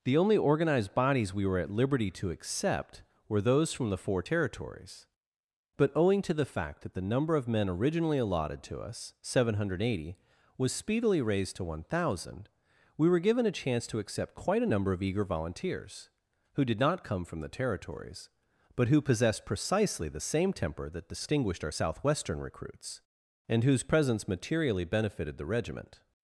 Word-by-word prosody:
The 130 +3 +3
only 205 +6 +6
organized 145 - +3
bodies 125 -6 +3
we 100 0 -2
were 95 -1 +1
at 90 - -3
liberty 120 0 +1
to - - -5
accept - - -3 0.3
were 105 -1 +2
those 140 +8 +4
from 120 -7 -2
the 95 - -2
four 95 -3 -2
Territories. 160 - -4 0.7
But 140 -1 +4
owing 185 +6 +5
to 180 - -1
the 150 -3 0
fact 95 -11 -7
that - - -12
the 95 - -5
number 130 - +1
of 135 -5 0
men 105 -4 +1
originally 150 - +1
allotted 80 - -1
to - - -10
us, - - -10
seven 120 -4 +2
hundred 100 -1 -2
eighty, 95 -8 -2 0.4
was 130 -1 +1
speedily 215 - +1
raised 100 -6 -1
to 95 - -6
one 80 -1 -7
thousand, - - -3 0.5
we 160 +3 +5
were 180 0 +5
given 225 +6 +3
a 210 - +2
chance 120 -5 -2
to 115 - -4
accept 105 - -5
quite 205 +7 +1
a 235 - +2
number 95 -1 +2
of 90 - -4
eager 100 +2 -1
volunteers 85 -1 -6 0.4
who 140 - +2
did 115 -4 -1
not 155 +6 +3
come 90 -1 -4
from 85 -1 -10
the 70 - -9
Territories, - - -6 0.5
but 125 -1 +2
who 150 +1 +7
possessed 120 -6 +2
precisely 185 - 0
the 75 +1 -10
same 175 - +1
temper 75 - -6
that 85 0 -11
distinguished 110 - -1
our 80 - -3
Southwestern 135 - -1
recruits, 70 - -11 0.5
and 115 +1 +2
whose 135 -2 +4
presence 135 -10 +2
materially 100 - -1
benefited 95 -7 -2
the - - -9
regiment. - - -5
115 Hz, 180 wpm, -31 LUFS, 95-150 Hz, 0.7 s, who